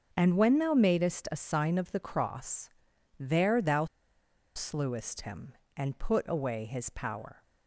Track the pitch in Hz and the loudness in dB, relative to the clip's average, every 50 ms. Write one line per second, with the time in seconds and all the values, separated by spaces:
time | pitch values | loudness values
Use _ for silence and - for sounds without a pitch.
0 | _ _ _ - 175 180 175 185 214 233 269 302 320 320 311 262 214 185 175 170 | _ _ _ 4 4 4 6 6 6 6 6 4 4 4 4 6 6 6 6 4
1 | 175 180 - - - - - - - - - 151 151 160 170 185 180 - - 190 | 2 0 -2 -4 -8 -8 -8 -8 -6 -2 -2 0 0 2 0 0 -2 -2 -6 -8
2 | - - - 156 123 - 101 131 - - - - - - _ _ _ _ _ _ | -6 -4 -2 -2 -2 -2 -4 -10 -10 -10 -12 -12 -12 -18 _ _ _ _ _ _
3 | _ _ _ - 139 131 160 165 180 202 226 247 196 156 147 147 156 160 _ _ | _ _ _ -12 -4 0 2 2 4 4 2 2 2 2 2 2 0 -2 _ _
4 | _ _ _ _ _ _ _ _ _ _ _ - - - - 147 143 131 120 113 | _ _ _ _ _ _ _ _ _ _ _ -12 -10 -6 -4 -2 -2 -2 -2 -6
5 | - - - - - 113 - 85 85 139 - _ _ _ _ - 139 139 135 _ | -8 -10 -12 -10 -10 -10 -10 -10 -14 -16 -18 _ _ _ _ -4 -4 -4 -4 _
6 | - - 220 214 - - 170 156 135 127 117 110 110 110 127 127 117 - _ - | 0 0 0 0 0 -2 -4 -2 -2 -4 -4 -6 -6 -6 -6 -8 -8 -8 _ -8
7 | - 113 107 107 - - - - _ _ _ _ _ | -8 -6 -8 -8 -12 -16 -18 -20 _ _ _ _ _